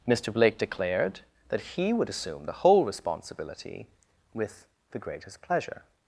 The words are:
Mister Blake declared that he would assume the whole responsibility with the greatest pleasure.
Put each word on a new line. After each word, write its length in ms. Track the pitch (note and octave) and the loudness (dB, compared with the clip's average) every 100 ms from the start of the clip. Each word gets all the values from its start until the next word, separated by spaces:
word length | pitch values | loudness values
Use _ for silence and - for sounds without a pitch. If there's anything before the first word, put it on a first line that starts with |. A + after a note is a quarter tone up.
| - | 4
Mister 240 | A#2+ - | 2 2
Blake 260 | G#2+ A2+ - | 6 6 6
declared 640 | G#2 - F2+ F2+ F3 - - _ _ | -4 -2 0 2 0 -4 -20 _ _
that 100 | - | -6
he 320 | - - F#3+ | -4 -2 0
would 160 | A#3 A2 | 0 -2
assume 380 | - F2+ D2 | -4 -8 -8
the 160 | D2+ - | -10 2
whole 240 | F3 G3+ | 6 6
responsibility 1040 | A#2+ - - D#2+ - - D2+ - - F#2+ A2 _ _ _ _ | 4 -2 -4 -4 -8 -10 -10 -10 -12 -12 -14 _ _ _ _
with 320 | A2+ G#2 - - _ _ | -6 -4 -6 -20 _ _
the 80 | A#2 | -10
greatest 420 | - D2 - - | -8 -10 -12 -18
pleasure. 420 | - F3 - - _ _ | -2 -2 -2 -14 _ _